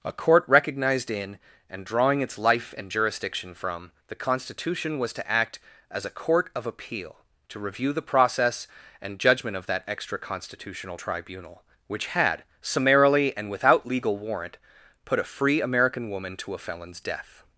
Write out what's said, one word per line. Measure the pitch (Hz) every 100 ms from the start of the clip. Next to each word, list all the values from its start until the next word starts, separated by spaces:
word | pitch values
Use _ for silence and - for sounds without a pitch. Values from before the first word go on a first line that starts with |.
A | -
Court | - - 170 -
recognized | 139 - 135 135 131 120
in, | 104 98 101 _ _ _
and | 95
drawing | 92 113 131 143
its | 131 -
life | 110 120 117
and | - 98
jurisdiction | 107 110 - 98 - 90
from, | 87 92 85 90 _ _
the |
Constitution | - - 127 - 110 165 170 156 147
was | 117
to | - -
act | 113 113 - - - _
as | 101
a | 98
court | - - 165 -
of | 127
appeal | 113 - - 110 82 - _ _ _
to | 104
review | 101 98 131
the | 147
process | - 135 123 - 120 - - - - -
and | 98 98
judgment | 127 127 120 95
of | 92
that | 92 -
extra | 104 - 101
constitutional | - 92 - - 101 90 95
tribunal, | 87 - 87 82 92 85 87 _ _ _
which | 104 -
had, | 175 123 80 _ _
summarily | - 147 131 139 143 143 139 104
and | 104
without | 98 131 - 120
legal | 127 120 101
warrant, | 107 98 85 - _ - - _
put | - 117
a |
free | - - 139 143
American | 127 123 127 127 113
woman | 98 92 95
to | -
a | 92
felon's | - 85 87 82
death. | - 80 - - _